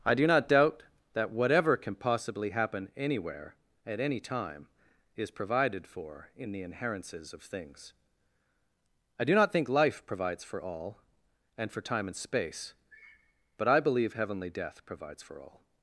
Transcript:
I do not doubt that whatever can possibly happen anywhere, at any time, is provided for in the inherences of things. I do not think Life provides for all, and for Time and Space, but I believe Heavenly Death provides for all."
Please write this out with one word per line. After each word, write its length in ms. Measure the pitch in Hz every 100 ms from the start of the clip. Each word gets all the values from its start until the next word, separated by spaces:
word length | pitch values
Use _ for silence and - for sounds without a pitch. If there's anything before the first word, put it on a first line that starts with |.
I 120 | -
do 100 | 123
not 240 | 156 160 -
doubt 320 | 143 151 - - _ _
that 160 | 113 107
whatever 480 | 110 123 160 160 127
can 160 | -
possibly 580 | 98 123 117 - 104 104
happen 380 | 113 110 101 95
anywhere, 600 | - 143 131 82 78 76 _ _ _
at 140 | 113 107
any 200 | 143 127
time, 480 | - 127 90 73 71 _ _ _ _ -
is 160 | 104
provided 560 | - 101 123 135 98 80
for 400 | - 78 73 78 -
in 160 | 120
the 100 | 98
inherences 720 | 90 87 120 101 - 85 76
of 80 | 82
things. 520 | - 98 76 69 - _ _ _ _ _ _ _ _ _ _ _ _ -
I 60 |
do 100 | 120
not 160 | 202 202
think 180 | 175 135
Life 380 | 139 151 - -
provides 380 | 98 90 87
for 180 | - 98
all, 360 | 90 82 87 104 _ _ _ _ _ -
and 160 | 110
for 80 | 113
Time 260 | - 113 98
and 100 | 87
Space, 580 | - 127 82 - - _ _ - - - _ _ _ -
but 100 | 110
I 140 | 147
believe 320 | 151 123 110
Heavenly 380 | 113 104 101 90
Death 360 | 90 82 - -
provides 360 | 80 78 73
for 200 | - 71
all." 200 | 69 - _ _